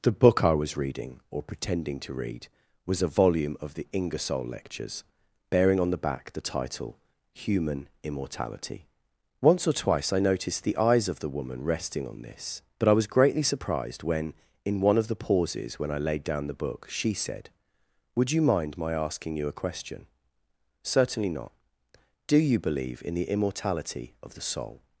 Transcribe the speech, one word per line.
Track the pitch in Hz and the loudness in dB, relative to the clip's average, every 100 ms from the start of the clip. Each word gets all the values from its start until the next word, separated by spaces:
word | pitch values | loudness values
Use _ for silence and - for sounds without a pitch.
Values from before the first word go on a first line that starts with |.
"The | 123 101 | 2 8
book | 123 - | 8 8
I | 87 | 4
was | 78 73 71 | 4 0 -2
reading, | 69 - 62 62 _ | -4 -4 -8 -10 _
or | 73 | -8
pretending | - - - 87 73 69 | -8 -8 -4 -2 -4 -8
to | - | -8
read, | 64 58 58 - _ _ _ - | -6 -6 -8 -16 _ _ _ -6
was | 90 | 0
a | 90 73 | 2 6
volume | 92 82 73 73 | 6 6 -2 -4
of | 76 | -8
the | - - | -8 -6
Ingersoll | 98 90 78 - 69 | -4 -2 -4 -4 -4
Lectures, | 60 58 - - 55 - _ _ _ _ _ | -4 -10 -12 -12 -10 -12 _ _ _ _ _
bearing | 90 95 95 | 4 4 4
on | 90 | 2
the | 87 | 0
back | 76 65 - | -2 -4 -8
the | 78 | -10
title | - 71 65 - 60 - _ _ _ | -6 -4 -4 -8 -10 -12 _ _ _
Human | - - 95 78 71 71 _ | -10 -2 0 0 -4 -8 _
Immortality. | 76 71 67 - 58 50 - 52 - _ _ _ _ _ | -8 -6 -8 -6 -8 -8 -12 -12 -14 _ _ _ _ _
Once | 139 180 160 | 4 6 0
or | |
twice | 143 - 78 - | 0 0 0 2
I | 95 98 | 2 2
noticed | 95 - - | 2 -2 -4
the | - | -2
eyes | - 113 120 98 | 2 4 4 2
of | - | -4
the | 78 | -6
woman | 69 64 64 | -6 -8 -6
resting | 76 80 - 76 64 | -2 -2 -4 -6 -8
on | 53 | -10
this, | 57 55 - - _ _ | -14 -12 -14 -14 _ _
but | 107 | 4
I | |
was | 107 | 4
greatly | 107 127 139 - | 4 4 4 4
surprised | 143 135 - 73 58 - | -2 -2 -2 -2 -4 -6
when, | 78 80 78 - _ _ | -2 -2 -2 -8 _ _
in | 101 101 | -4 2
one | 98 110 | 4 4
of | 110 | 2
the | 110 | -4
pauses | - 95 82 53 58 - | 2 2 2 -2 -8 -6
when | 73 | -4
I | 73 76 | -2 -2
laid | 78 | -2
down | 76 73 71 | -2 -4 -4
the | 67 | -4
book, | 73 - - | -6 -6 -10
she | - 117 | -4 -4
said | 101 - 50 - _ _ _ _ _ _ | -2 -6 -8 -12 _ _ _ _ _ _
"'Would | - 127 | -2 0
you | 156 | 2
mind | 151 95 76 73 | 4 2 0 -4
my | 82 | -2
asking | 80 78 - 80 78 | -2 -2 -6 -6 -4
you | 73 | -4
a | - | -4
question?' | 90 - - - - _ _ _ _ _ _ _ | -6 -6 -12 -14 -16 _ _ _ _ _ _ _
"'Certainly | - 135 127 - 101 | 0 2 2 0 -2
not.' | 73 58 _ _ _ _ _ _ _ | -4 -10 _ _ _ _ _ _ _
"'Do | - 147 | 2 4
you | 156 113 | 6 2
believe | 82 71 65 60 | 2 -2 -4 -8
in | - | -4
the | 85 - | -4 0
Immortality | 104 101 - 104 85 - - 60 _ | 0 0 -2 -2 -2 -4 -10 -12 _
of | - | -18
the | - - | -10 -8
Soul?' | - 57 60 _ _ | -6 -8 -14 _ _